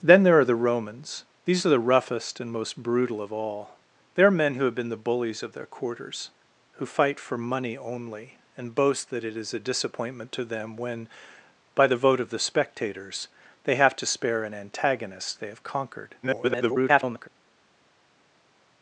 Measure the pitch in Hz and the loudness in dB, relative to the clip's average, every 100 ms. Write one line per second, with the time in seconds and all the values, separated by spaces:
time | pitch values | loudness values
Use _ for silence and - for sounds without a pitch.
0 | 156 190 185 165 123 117 120 120 107 120 | 10 8 10 6 6 4 2 0 -4 -12
1 | 147 - - _ - 180 175 135 117 127 | -14 -16 -16 _ -2 0 4 2 4 2
2 | - 120 - - 120 113 110 - 117 120 | 2 -8 -8 -12 -8 -8 -8 -8 -2 0
3 | 123 107 104 107 110 104 104 - _ _ | 0 -4 -6 -6 -6 -8 -12 -20 _ _
4 | _ - 196 180 147 127 131 117 117 110 | _ 4 4 4 0 2 -2 -2 -6 -6
5 | 113 123 117 110 113 135 - - 123 120 | -2 -2 -2 -6 -12 -12 -16 -10 -8 -8
6 | 135 - - _ _ _ _ - 127 - | -12 -14 -14 _ _ _ _ -12 -6 0
7 | 143 143 - 127 117 131 123 127 120 123 | 0 0 -8 -6 -4 -4 -6 -8 -8 -10
8 | 117 107 127 _ _ - 120 117 139 135 | -10 -14 -16 _ _ -14 -6 0 2 0
9 | - 120 113 110 107 113 110 127 120 - | -6 -8 -6 -8 -8 -8 -4 -4 -4 -6
10 | 120 127 110 - 117 110 110 113 123 117 | -8 -10 -12 -10 -6 -6 -8 -8 -8 -8
11 | 113 - - - _ _ _ - 135 123 | -10 -18 -20 -20 _ _ _ 4 4 6
12 | 135 127 107 113 - 156 131 - 113 95 | 4 2 -2 -4 -2 -2 -2 -4 -6 -6
13 | 98 - - _ - _ - 131 135 - | -12 -14 -14 _ -20 _ -4 4 4 4
14 | 123 - 123 113 110 104 101 - 143 131 | -8 -4 -4 -4 -6 -12 -14 -2 -2 -2
15 | 107 92 - - 104 110 - 139 127 - | -6 -10 -12 -10 -14 -14 -8 -8 -8 -12
16 | 104 - 127 131 127 - 120 123 131 143 | -18 -10 -6 -2 -2 2 2 4 4 4
17 | 127 113 - _ _ _ _ _ _ _ | 4 -8 -16 _ _ _ _ _ _ _
18 | _ _ _ _ _ _ _ _ | _ _ _ _ _ _ _ _